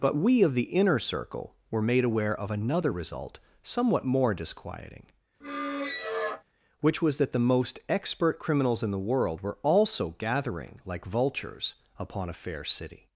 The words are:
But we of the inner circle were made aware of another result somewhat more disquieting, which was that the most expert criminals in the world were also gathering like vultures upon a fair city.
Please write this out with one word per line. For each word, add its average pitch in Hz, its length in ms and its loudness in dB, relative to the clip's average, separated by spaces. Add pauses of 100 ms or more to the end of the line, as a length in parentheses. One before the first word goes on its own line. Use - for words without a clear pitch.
But 143 160 2
we 233 240 4
of 151 140 4
the 120 80 4
inner 180 360 4
circle - 560 -6 (140)
were 110 120 0
made 120 220 4
aware 110 340 2
of 104 140 -4
another 123 400 0
result 80 520 -6 (240)
somewhat 240 400 2
more 127 280 4
disquieting, - 760 -8 (1700)
which 151 200 2
was 151 180 2
that 139 120 2
the 127 80 0
most 127 400 2 (100)
expert - 500 0
criminals 131 420 2
in 107 100 0
the 98 60 0
world 98 440 0
were 101 200 -4
also 151 560 2
gathering 110 680 -4
like 90 180 -6
vultures 113 720 -2 (240)
upon 95 300 -4
a 85 40 -6
fair 76 300 -8
city. - 520 -8